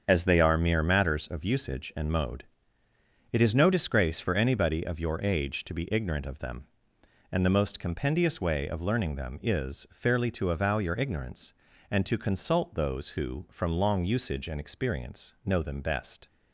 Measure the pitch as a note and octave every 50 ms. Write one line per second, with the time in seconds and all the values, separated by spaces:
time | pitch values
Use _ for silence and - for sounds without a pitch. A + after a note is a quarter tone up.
0 | _ - F#2+ F2 - F#2 F2 E2+ D#2+ D#2+ D#2+ D#2+ E2+ E2+ E2+ D#2+ D#2 E2+ F#2 G2
1 | G2 E2+ D2+ D2 - - F2 D#2 D#2 F#2+ B2+ C3 - - C2+ C2+ - - - -
2 | D2+ D#2 D#2+ E2 C#2+ A#1+ A#1+ A#1+ - - _ _ _ _ _ _ _ _ _ _
3 | _ _ _ _ _ _ - A2+ A#2 A2+ G#2+ C3 D3+ F#3 F#3 E3+ - - - A2
4 | F#2 D#2+ D#2 - - - F2 G2 A2+ B2+ C3 G2+ F2+ D#2+ D#2 E2 F2 - E2+ D2+
5 | E2 D#2+ D#2+ - - G2+ F#2+ D#2 C#2+ C#2 C#2 - - - D#2+ E2 F2 - - A2+
6 | A2+ F2+ D#2 D2 C#2 C#2 C2+ - - B1 A#1+ B1+ C2+ _ _ _ _ _ _ _
7 | _ _ _ _ _ _ - F#2+ F#2 F#2 F#2+ G2+ G#2 G2+ - - - F2 E2+ -
8 | - C#3 D#3 F3 F3 E3 - - F#2+ E2+ D#2 C#2+ C#2+ - - D#2+ E2+ F#2+ A2 A#2+
9 | G2+ D#2+ C#2+ C#2 C2+ B1 C2 D2 - A2+ G2+ D2+ C2+ C2 C#2 - - _ - -
10 | - A#2+ B2 B2 A#2+ A#2+ - - G2+ F2+ E2+ D#2+ G2 G2+ G#2 A2 G2+ E2+ F2 G2
11 | C3+ C#3 G2 D2 C2 A#1+ - - - - _ _ _ _ _ _ _ _ G#2 G2
12 | F#2+ - A#2+ G#2+ - A2 G2 - - - D#3+ F3 E3 - - - D2+ C#2 C2 C2+
13 | - - - - C#2+ B1 B1+ C#2 - - - - F#2 E2+ E2 E2+ G2 G#2 G#2 F#2
14 | F2 F2+ A#2 B2+ - - C#2+ C2+ C2+ E2+ D#2 D2 D2 - - _ C3 B2 F#2 C2
15 | A#1+ - - - - - _ _ _ F#2+ F#2+ F2 D#2 C#2+ C#2 C#2 C#2+ E2 D2 B1
16 | - - - - - _ _ _ _ _